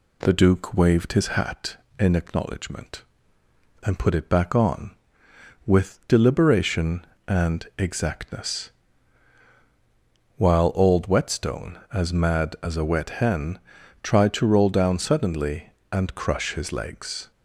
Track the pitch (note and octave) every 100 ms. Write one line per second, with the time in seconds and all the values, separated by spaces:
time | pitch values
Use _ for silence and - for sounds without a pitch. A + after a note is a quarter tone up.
0 | _ _ - F2 F#2 F2+ - - F2 E2+
1 | - G#2+ - - - - - - _ -
2 | G2 F2 - - - - - - - -
3 | _ _ _ _ _ _ _ _ G#2+ F#2
4 | - E2+ - F2+ E2+ A#2+ G#2+ - D2+ _
5 | _ _ _ - - _ - F#2+ F2 -
6 | - A#2 A#2 D3 D#3+ G#2+ - - E2 F2
7 | - _ - F#2 E2+ E2 - - F#2 -
8 | D#2+ - - - - - - _ _ _
9 | _ _ _ _ _ _ _ _ _ _
10 | _ _ _ _ F#2 E2 E2+ - F#2+ F2+
11 | F#2 G2+ - - D2+ B1 G1+ - - -
12 | F2 E2+ E2+ E2 D#2 - E2+ D#2+ D#2 E2
13 | D2+ - A#2 E2+ D2+ F#2 _ - - _
14 | - G#2 G#2 - A#2 G#2 G2+ G2 F#2 F2+
15 | - D3+ F#2+ D#2 D2 D2+ - _ _ G2
16 | F#2+ - - D2+ - - D2 B1 A1 -
17 | - - - _